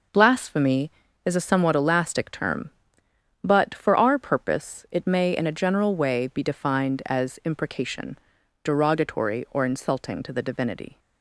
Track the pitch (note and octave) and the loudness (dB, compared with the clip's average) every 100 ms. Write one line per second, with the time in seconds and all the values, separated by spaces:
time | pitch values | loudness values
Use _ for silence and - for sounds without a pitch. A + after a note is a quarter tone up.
0 | _ G3+ A3 B3+ - D#3 C#3 C3 D3 _ | _ 6 6 6 -2 0 2 0 -2 _
1 | _ _ - F3 - F#3 E3+ D3+ D3 E3+ | _ _ -2 -2 2 2 4 2 2 2
2 | E3 - - - F#2+ D2 - _ _ _ | 0 -4 -6 -6 -4 -4 -8 _ _ _
3 | _ _ _ _ F3+ G3+ - - - G3 | _ _ _ _ 2 2 2 -2 2 4
4 | A#3+ C#4+ - C3+ - D#2 - - - F3 | 4 2 0 -2 0 -4 -4 -18 -6 -4
5 | F#3 F#3 F3+ F3 D#3+ D#3 F#3 G3 G#3 F3+ | 0 0 0 0 -2 0 0 0 0 0
6 | C#3 B2 B2+ - C#3+ - C#3+ C3+ C3+ C3+ | 0 0 -2 -4 -4 -2 -2 0 0 -4
7 | - C3 B2+ - E3 D#3 D#3 - B2+ - | -2 -2 -2 -4 -6 -4 -6 -4 -6 -6
8 | - D3 _ _ _ _ - C#3+ D3+ D#3+ | -12 -14 _ _ _ _ -2 2 2 2
9 | D3+ - A2 A2+ - C#3 B2+ C3 - C3+ | -2 -2 -4 -4 -6 -2 -2 -2 -2 -4
10 | - F2 - B2+ B2+ B2+ B2 F#2 - - | -4 -8 -6 -6 -6 -4 -4 -6 -12 -18
11 | _ _ | _ _